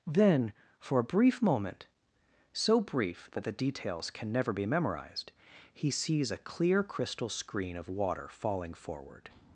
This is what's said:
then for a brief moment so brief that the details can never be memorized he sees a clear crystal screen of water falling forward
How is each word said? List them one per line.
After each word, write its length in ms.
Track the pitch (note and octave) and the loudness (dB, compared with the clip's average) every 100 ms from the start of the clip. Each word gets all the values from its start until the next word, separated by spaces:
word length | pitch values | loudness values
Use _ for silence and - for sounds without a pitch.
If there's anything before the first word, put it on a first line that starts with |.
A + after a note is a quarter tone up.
| - | 0
then 440 | D#3 G#3 D3 A2+ - _ _ | 6 6 6 2 -4 _ _
for 180 | - C3 | 0 0
a 140 | A#2 | 2
brief 320 | F#3 B3+ - | 6 6 6
moment 420 | G#3 B2 G2 - - _ _ _ _ _ _ | 2 4 0 -8 -20 _ _ _ _ _ _
so 280 | - - A#3 | -4 2 2
brief 480 | G#3 C#3 F#2+ E2+ - | 2 0 0 -4 -10
that 120 | A2+ | -6
the 80 | G#2+ | -6
details 580 | G2+ C3+ C3+ G#2 E2+ - | -2 -2 -2 -4 -4 -8
can 220 | - A2 | -8 -2
never 200 | A#2+ B2 | 0 0
be 140 | G2+ | 0
memorized 640 | G2+ D#3+ C3+ D#2 C#2 - - _ - - - | 0 0 0 -2 -8 -14 -14 _ -20 -20 -20
he 180 | - D3 | -4 -2
sees 420 | - - D3+ B2 | -2 -2 -2 -2
a 60 | F#2+ | -4
clear 460 | - - E3+ G3 | -10 -2 2 2
crystal 460 | G3+ - B2 - A#2 | 0 -4 -6 -4 -6
screen 480 | - - G#2 F#2 F2 | -6 -6 -4 -4 -6
of 100 | E2+ | -8
water 400 | F#2+ G2 D#2+ C#2 | -2 -2 -2 -8
falling 420 | - A2 F#2+ E2+ | -6 -2 -2 -6
forward 560 | - - D2+ C#2 - - - - | -10 -10 -10 -12 -18 -20 -20 -20